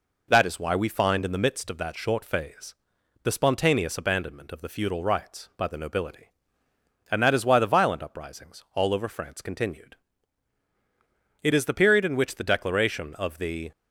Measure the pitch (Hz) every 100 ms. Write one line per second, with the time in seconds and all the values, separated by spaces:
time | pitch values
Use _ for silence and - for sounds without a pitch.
0 | _ _ _ 117 95 - 85 90 110 -
1 | 95 95 92 92 123 - - 85 82 -
2 | - 113 - 87 73 - - _ _ _
3 | _ _ - - 139 131 160 135 82 -
4 | 90 95 80 71 73 85 87 - 104 87
5 | 95 98 - - - - 87 78 76 98
6 | 80 - - _ _ _ _ _ _ _
7 | _ 107 123 135 117 123 107 165 165 80
8 | 76 - 73 - 82 - _ - 98 98
9 | 113 - 80 - - 92 113 78 - -
10 | _ _ _ _ _ _ _ _ _ _
11 | _ _ _ _ 151 151 127 - 196 214
12 | 185 135 135 - 98 98 95 95 110 -
13 | 76 80 90 80 87 82 80 _ _